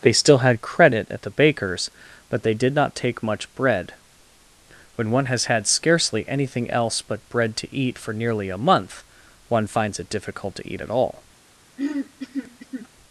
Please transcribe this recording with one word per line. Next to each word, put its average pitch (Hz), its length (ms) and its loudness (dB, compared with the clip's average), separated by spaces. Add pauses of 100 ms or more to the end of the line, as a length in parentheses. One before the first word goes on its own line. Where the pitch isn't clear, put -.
They - 120 4
still 143 260 6
had 123 220 2
credit 131 500 4
at - 100 -6
the - 80 -8
baker's, 101 600 0 (380)
but 123 140 -4
they 113 100 2
did 123 200 0
not 143 220 0
take - 280 -4
much 107 320 -4
bread: 113 380 0 (1000)
when 110 160 -2
one 131 160 2
has 123 200 -2
had 110 240 0
scarcely 160 640 2
anything 131 400 -2
else 117 320 -2
but - 280 -8
bread 117 280 -2
to - 180 -10
eat 131 220 -2
for - 160 -10
nearly 107 380 -2
a 92 80 -6
month 131 420 2 (460)
one 113 180 2
finds 107 320 -2
it 87 140 -10
difficult 101 460 -8
to - 120 -12
eat - 140 -8
at - 80 -10
all. 120 340 -2 (1900)